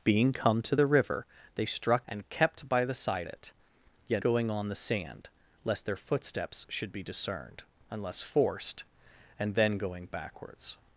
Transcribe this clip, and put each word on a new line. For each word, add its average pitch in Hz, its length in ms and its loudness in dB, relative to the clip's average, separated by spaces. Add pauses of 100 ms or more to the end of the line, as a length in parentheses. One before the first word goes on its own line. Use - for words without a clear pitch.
Being 117 300 6
come 113 300 2
to - 120 0
the 143 140 4
river, 139 380 2 (320)
they 110 80 0
struck - 420 0
and 104 220 -10
kept - 400 0
by 123 160 4
the 127 80 -2
side 92 360 -2
it; - 260 -12 (560)
yet 104 160 2
going 117 280 2
on 104 200 -2
the 101 80 -4
sand 80 540 -4 (340)
(lest 110 220 -2
their 101 100 -2
footsteps - 760 -4
should - 220 -6
be 98 100 -8
discerned), - 640 -6 (260)
unless 101 320 -6
forced, - 600 0 (560)
and 104 160 -2
then 107 200 4
going 90 300 -6
backwards. - 720 -12 (200)